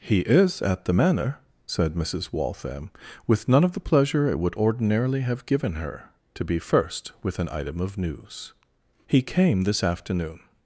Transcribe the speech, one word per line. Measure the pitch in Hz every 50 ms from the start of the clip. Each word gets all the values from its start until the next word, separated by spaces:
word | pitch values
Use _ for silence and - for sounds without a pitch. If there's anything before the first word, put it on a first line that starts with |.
| -
'He | - 113 92
is | - - 120 175 196 180 - - -
at | 95 92 - _
the | - 90
Manor,' | 95 139 185 170 95 69 127 139 - _ _ _ _ _
said | - - - 85 78 78
Missus | 85 80 - - 80 - - -
Waltham, | 80 71 65 - - - 67 67 69 76 98 _ - - - - - -
with | - 113 104 -
none | - 127 139 175
of | 180 175
the | - -
pleasure | - 170 143 139 143 - 147 143
it | 139 82 73
would | 85 87 -
ordinarily | - 107 110 113 123 113 104 107 110 123 131 135 135
have | 131 123 123 127 -
given | - 139 139 139 110 82
her | 78 80 71 - - - - _ _ _ _ _
to | - 90
be | 80 85
first | 82 - - - 143 78 - - - _ - - _
with | - 98 -
an | - 87 -
item | - 78 71 71 76 85
of | 90 98 98 101
news. | 92 82 71 57 - - - - - - _ _ _ _ _ _ _ _ _ _ _
'He | - - 131
came | 127 - - 180 185 180 113 92
this | 92 101 101 - -
afternoon. | 87 85 - - - 95 87 82 78 80 - _ _ _ _ _